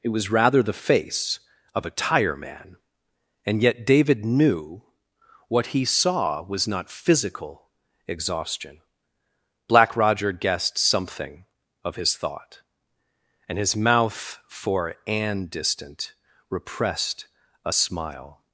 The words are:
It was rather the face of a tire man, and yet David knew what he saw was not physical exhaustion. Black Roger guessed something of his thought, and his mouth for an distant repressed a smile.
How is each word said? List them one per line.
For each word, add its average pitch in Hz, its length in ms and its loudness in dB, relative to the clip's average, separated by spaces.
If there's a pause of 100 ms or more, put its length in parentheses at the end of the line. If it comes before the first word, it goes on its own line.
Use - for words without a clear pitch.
It 120 60 -2
was 107 220 -2
rather 120 320 6
the 101 100 -2
face - 640 0 (360)
of 85 100 -2
a 82 60 -6
tire 107 440 0
man, 69 420 -16 (680)
and 107 160 2
yet 117 240 2
David 135 400 4
knew 107 580 2 (640)
what 117 200 0
he 135 180 -2
saw 101 580 0
was 95 240 -4
not 95 220 -4
physical 87 800 -2 (380)
exhaustion. 80 720 -8 (880)
Black 113 280 6
Roger 104 360 2
guessed 90 460 -2
something 87 680 -4 (380)
of 87 120 -6
his 87 200 -4
thought, - 460 -10 (880)
and 87 100 -6
his 101 180 -2
mouth 113 720 0
for 92 480 -4 (120)
an 107 400 -2
distant 73 640 -8 (360)
repressed - 800 -4 (380)
a 82 80 -2
smile. 76 680 -6 (140)